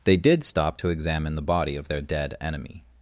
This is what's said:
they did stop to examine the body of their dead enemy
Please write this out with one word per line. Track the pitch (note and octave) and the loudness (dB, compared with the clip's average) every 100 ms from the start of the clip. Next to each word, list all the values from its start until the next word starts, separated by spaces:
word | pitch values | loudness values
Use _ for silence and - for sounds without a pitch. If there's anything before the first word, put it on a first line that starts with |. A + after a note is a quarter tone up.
they | - F#2+ | 6 6
did | C#3 E3 | 6 4
stop | - - D#2 - | 2 0 0 0
to | F2+ | -4
examine | E2 D#2+ D#2 D#2 | -2 -2 -2 -2
the | D#2 | -4
body | D2 F2 D2 | 0 0 0
of | C#2+ C#2+ | -6 -6
their | D2 | -6
dead | D2 D2+ C#2+ - | -4 -4 -4 -6
enemy | D#2 D2+ A#1+ - _ _ | -6 -6 -10 -16 _ _